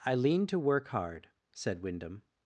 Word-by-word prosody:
"I 130 0 +2
lean 155 +10 +4
to 190 -1 0
work 140 -3 +3
hard," 85 -2 -4 0.3
said 90 - -4
Wyndham. 90 +2 -7
125 Hz, 170 wpm, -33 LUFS, 90-140 Hz, 0.3 s, lean